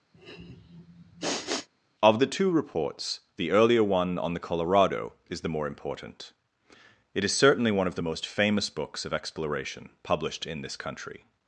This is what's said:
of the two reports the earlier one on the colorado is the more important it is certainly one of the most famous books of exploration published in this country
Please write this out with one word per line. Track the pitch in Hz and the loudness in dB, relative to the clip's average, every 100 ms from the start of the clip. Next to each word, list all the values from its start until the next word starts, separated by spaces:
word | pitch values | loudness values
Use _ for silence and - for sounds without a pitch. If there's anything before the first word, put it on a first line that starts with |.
| _ - - - - - - - - - - - 294 - - - - _ _ _ | _ -20 -20 -18 -18 -20 -20 -20 -20 -20 -20 -8 -6 -4 -4 -8 -8 _ _ _
of | 107 110 | 4 6
the | 135 | 2
two | - 190 | 2 2
reports | 160 - 85 71 - - - _ - | 2 0 -4 -4 -4 -10 -10 _ -6
the | 82 | 2
earlier | 101 117 117 | 6 6 6
one | 104 92 90 87 | 4 2 0 -2
on | 85 | -2
the | 85 | -4
colorado | - 85 85 98 92 58 55 _ _ | -4 -2 2 4 4 2 -6 _ _
is | 87 | -6
the | 90 | -4
more | 78 73 | -4 -4
important | 71 71 65 55 - - _ _ _ _ - - _ _ | -6 -8 -8 -12 -16 -20 _ _ _ _ -20 -20 _ _
it | 98 | -2
is | 98 | 0
certainly | - 139 113 117 | 6 6 6 2
one | 98 92 | 2 0
of | 90 | -2
the | |
most | 82 80 - | -4 -6 -6
famous | - 104 104 - | 0 2 2 -2
books | - 73 - 78 | -6 -8 -8 -6
of | |
exploration | 76 - - 78 71 67 - 64 _ | -6 -6 -6 -4 -4 -6 -12 -18 _
published | - 87 73 - | -4 -2 -2 -8
in | - 80 | -10 -8
this | 69 - | -10 -10
country | 78 65 - - _ _ | -10 -10 -14 -16 _ _